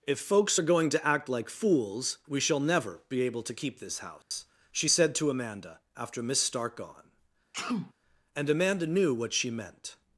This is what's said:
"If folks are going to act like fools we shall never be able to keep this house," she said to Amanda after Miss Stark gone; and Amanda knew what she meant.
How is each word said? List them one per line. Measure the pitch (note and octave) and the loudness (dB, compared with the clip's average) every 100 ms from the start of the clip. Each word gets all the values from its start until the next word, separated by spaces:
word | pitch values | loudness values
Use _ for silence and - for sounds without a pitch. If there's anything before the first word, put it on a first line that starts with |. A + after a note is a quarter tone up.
| - | -2
"If | C#3 | -4
folks | - G3+ G3+ - | 4 4 4 2
are | |
going | D#3+ E3+ D#3+ | 4 4 4
to | D#3 D3 | 2 2
act | D3 - | 2 0
like | B2 A2+ | -4 -4
fools | - A3 D#3 G#2 A2 B2+ - - | -2 4 4 2 -4 -6 -8 -4
we | C#3 | -2
shall | - D3 | 2 2
never | D3 E3+ G#2+ E2+ _ | 4 2 0 -12 _
be | B2+ | -2
able | B2 A#2 | 0 -2
to | A2+ | -8
keep | A#2 C#3 - | -6 -8 -8
this | G2 - | -12 -10
house," | F2+ D#2 _ - - _ _ | -10 -16 _ -12 -12 _ _
she | - D#3 | -4 2
said | - D#3+ | 4 4
to | - D3+ | 2 0
Amanda | B2+ A#2 G2+ F2 D#2+ _ - | 0 -4 -8 -12 -18 _ -12
after | A#2 - | -8 -6
Miss | A#2 - | -2 0
Stark | - B2+ A#2 - | 0 -2 -6 -8
gone; | F2 - - _ _ _ _ - - A3+ - _ _ _ _ D3 | -16 -16 -20 _ _ _ _ -10 -4 -4 -6 _ _ _ _ -4
and | C#3+ | 0
Amanda | D3+ F#3+ G3 E3 | 2 2 0 0
knew | F3+ F3 A#2 | 2 2 0
what | A#2 | -2
she | - B2+ | -2 -2
meant. | A#2 F2+ - - - _ | -6 -10 -14 -18 -18 _